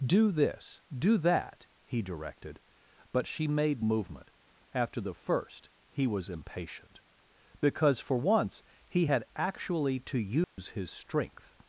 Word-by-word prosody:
Do 205 - +6
this; 150 -5 0 0.2
do 205 - +5
that, 175 +1 +1 0.2
he 120 - -1
directed, 85 -6 -9 0.5
but 125 0 +1
she 155 -1 -2
made 150 -5 +2
movement 110 -10 -1 0.4
after - - -1
the - - -5
first. - - -3 0.2
He 135 -2 0
was 100 -5 -2
impatient, 80 -5 -10 0.6
because 145 -2 +4
for 130 - 0
once 205 - +2 0.2
he 175 -3 +3
had 140 -7 +3
actually 160 -8 0
to 130 +1 -3
use 110 - -1
his 95 -6 -6
strength. - - -5
135 Hz, 135 wpm, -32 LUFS, 110-160 Hz, 0.6 s, Do